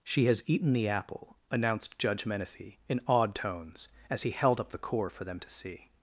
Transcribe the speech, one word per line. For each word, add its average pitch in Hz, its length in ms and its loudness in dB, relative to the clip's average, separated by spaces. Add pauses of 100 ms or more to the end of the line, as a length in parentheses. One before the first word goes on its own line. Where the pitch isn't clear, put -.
"She - 220 2
has 117 200 4
eaten 156 280 2
the 113 140 2
apple," - 500 -4 (120)
announced 113 500 0
Judge 104 260 0
Menefee, 101 520 -6 (120)
in 123 180 0
awed 113 300 4
tones, 85 540 -8 (200)
as 131 140 -4
he 120 80 0
held 123 280 4
up 113 100 -6
the - 80 -10
core 107 320 -2
for - 160 -12
them 90 140 -8
to - 100 -12
see. - 420 -8 (120)